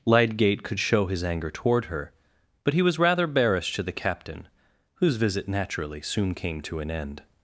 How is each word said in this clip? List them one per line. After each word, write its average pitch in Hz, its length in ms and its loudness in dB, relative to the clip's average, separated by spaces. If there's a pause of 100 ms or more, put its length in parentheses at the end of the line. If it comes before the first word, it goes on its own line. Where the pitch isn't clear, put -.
Lydgate 113 580 4
could 101 160 -6
show 104 280 2
his 90 160 -2
anger 82 280 -2
toward 120 360 0
her, 76 260 -8 (520)
but 139 100 0
he 180 80 2
was 170 180 0
rather 175 280 2
bearish 117 460 2
to 95 100 -4
the 87 80 -4
Captain, 85 560 -6 (480)
whose 160 200 2
visit 101 320 0
naturally 80 540 -4
soon 95 320 0
came 80 280 -6
to 78 180 -6
an 76 100 -4
end. 73 340 -6 (200)